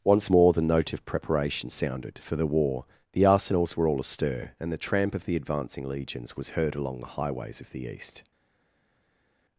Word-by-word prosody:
Once 100 0 +5
more 90 -1 +8
the 80 - 0
note 80 -1 +2
of - - -7
preparation 70 -5 -1
sounded 65 0 -3
for 80 - -6
the 80 +1 0
war, 70 -4 +1 0.3
the 95 +2 +5
arsenals 90 -3 +4
were 80 -1 +2
all 70 -3 +1
astir, 65 -1 -2
and 80 +1 -5
the 80 - -3
tramp 100 0 0
of 100 - -6
the 85 - 0
advancing 70 -2 -4
legions 70 -3 -6
was - - -3
heard 80 -3 -1
along 65 -3 -5
the 65 +1 -13
highways 70 -4 -5
of - - -17
the 65 -1 -8
east. - - -8
75 Hz, 190 wpm, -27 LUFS, 70-85 Hz, 0.3 s, more